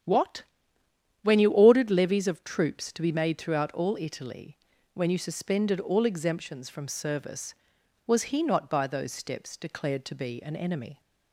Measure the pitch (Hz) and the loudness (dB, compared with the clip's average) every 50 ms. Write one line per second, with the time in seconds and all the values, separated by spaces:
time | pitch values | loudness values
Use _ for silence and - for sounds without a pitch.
0 | _ 170 190 254 381 - - - - _ _ _ _ _ _ _ _ _ _ _ | _ 2 2 2 2 0 -6 -18 -20 _ _ _ _ _ _ _ _ _ _ _
1 | _ _ _ _ - 208 214 214 208 208 - 208 202 226 240 262 254 208 196 180 | _ _ _ _ 2 4 6 6 6 6 8 10 10 10 10 8 4 4 4 2
2 | 185 175 202 202 180 196 165 - _ - - - 170 143 - - - - - - | 4 4 2 0 0 -2 -4 -4 _ -8 -2 0 0 0 -2 -6 -14 -12 -8 -2
3 | 160 170 151 160 160 165 160 - - - 160 147 151 147 - - 175 190 220 - | -2 -2 0 0 0 -2 -2 -4 -4 -4 -2 -2 -2 -4 -4 -4 -2 -2 -2 -4
4 | 160 156 - - 135 120 - - - - - _ _ _ _ _ _ _ _ 185 | -6 -8 -8 -10 -10 -10 -10 -12 -14 -18 -20 _ _ _ _ _ _ _ _ -2
5 | 180 170 185 175 - - 165 - - - 196 202 214 202 196 165 - - 185 214 | 0 0 0 -2 -4 -6 -8 -10 -4 -2 0 0 0 0 -2 -4 -2 0 0 2
6 | 233 233 190 160 147 170 160 165 - - 156 127 131 - - 156 143 135 - - | 2 0 -2 -2 -4 -4 -4 -4 -8 -12 -14 -14 -14 -14 -12 -12 -10 -10 -10 -6
7 | - 151 147 143 - - - - - - - _ _ _ _ _ _ _ _ _ | -4 -4 -4 -4 -6 -10 -12 -12 -14 -14 -16 _ _ _ _ _ _ _ _ _
8 | _ - 233 226 - - 277 294 339 294 196 160 147 - 156 143 135 135 147 135 | _ 0 0 0 0 -2 -4 -2 0 0 0 -2 -2 -2 -2 -2 -2 -2 -4 -6
9 | 139 - - - - - 127 - - - - _ - 160 - - - 147 139 135 | -6 -6 -10 -12 -10 -10 -10 -10 -10 -16 -14 _ -12 -12 -10 -6 -4 -4 -4 -4
10 | 135 - 156 131 139 123 120 120 - 151 151 156 170 175 180 143 120 98 143 _ | -6 -10 -10 -8 -8 -8 -8 -10 -10 -10 -8 -6 -4 -4 -4 -6 -8 -12 -16 _
11 | _ _ _ _ _ _ | _ _ _ _ _ _